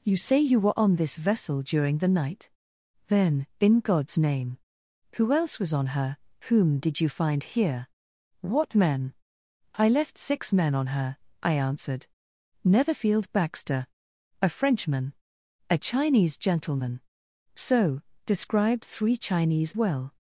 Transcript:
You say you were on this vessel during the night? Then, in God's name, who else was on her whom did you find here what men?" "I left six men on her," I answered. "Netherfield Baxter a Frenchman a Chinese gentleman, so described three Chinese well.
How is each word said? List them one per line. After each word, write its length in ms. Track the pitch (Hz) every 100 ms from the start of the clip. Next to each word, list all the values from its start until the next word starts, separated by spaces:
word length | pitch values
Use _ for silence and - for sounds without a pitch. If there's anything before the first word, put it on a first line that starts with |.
You 140 | - 190
say 220 | - 269
you 200 | 294 240
were 140 | 202 -
on 180 | 214
this 220 | 165 156 -
vessel 440 | 165 220 - 139
during 360 | 135 151 143 151
the 100 | 185
night? 420 | 185 139 180 - _ _ _ _ _ _
Then, 380 | 202 180 143 139 _
in 220 | 202 233
God's 360 | 220 165 143 -
name, 400 | 151 139 123 127 _ _ _ _ _
who 180 | - 226
else 260 | 294 339 -
was 140 | 170
on 140 | 147 135
her 300 | 139 135 147 - _
whom 360 | - 233 170 143
did 220 | 160 143
you 80 | 156
find 340 | - 160 147
here 460 | - 240 190 123 127 _ _ _ _ _
what 360 | 175 254 311
men?" 380 | 214 170 135 131 _ _ _ _ _ _
"I 140 | - 214
left 280 | 262 302 -
six 360 | - 285 -
men 200 | 190 156
on 220 | 139 131
her," 220 | 139 131 135 - _
I 120 | -
answered. 520 | 151 135 143 - 131 - _ _ _ _ _
"Netherfield 680 | 185 208 285 311 214 214 208
Baxter 540 | 208 160 - - 135 131 _ _ _ _ _
a 60 | 180
Frenchman 640 | - 277 233 - 135 131 - _ _ _ _ _
a 80 | 170
Chinese 600 | - 254 311 254 170 -
gentleman, 640 | 190 170 - 139 127 123 _ _ _ _ _
so 480 | - - 254 180 135 - -
described 600 | - 202 - 214 214 240
three 320 | - - 214 240
Chinese 560 | - 175 165 156 156
well. 380 | 214 220 135 131 _ _